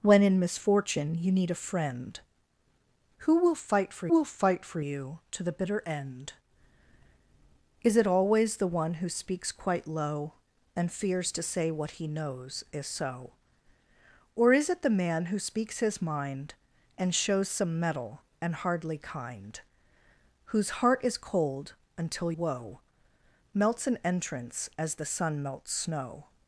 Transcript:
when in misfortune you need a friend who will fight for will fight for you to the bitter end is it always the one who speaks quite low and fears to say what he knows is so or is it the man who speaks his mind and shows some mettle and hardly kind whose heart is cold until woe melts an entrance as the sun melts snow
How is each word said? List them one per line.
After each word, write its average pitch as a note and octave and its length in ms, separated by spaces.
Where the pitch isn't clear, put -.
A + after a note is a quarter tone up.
when G3+ 200
in F#3+ 160
misfortune F3 800
you F#3 100
need F#3 200
a - 140
friend C3+ 540
who D#4+ 200
will F4 160
fight G3+ 400
for - 140
will D#4+ 160
fight F#3+ 420
for - 140
you C#3+ 420
to - 120
the E3+ 80
bitter G3 340
end C#3 460
is A3+ 160
it G#3 100
always G#3 480
the F#3+ 120
one E3+ 280
who E3+ 140
speaks - 420
quite - 340
low D3+ 460
and F3 160
fears F3+ 440
to E3 80
say E3 300
what D3+ 200
he D#3+ 160
knows C#3 640
is C#3+ 160
so B2+ 440
or A#3+ 200
is D4 160
it F4+ 120
the C#4+ 80
man F3 360
who F#3+ 140
speaks - 400
his G#3+ 220
mind C#3+ 520
and F3+ 160
shows G3 360
some E3 280
mettle D3 440
and E3+ 140
hardly E3 420
kind B2 640
whose G#3 240
heart B3 340
is A#3+ 140
cold D3 560
until E3 340
woe C3+ 500
melts G#3 340
an B3 160
entrance E3+ 760
as D#3+ 160
the D3+ 100
sun D3+ 380
melts C#3 320
snow D3 540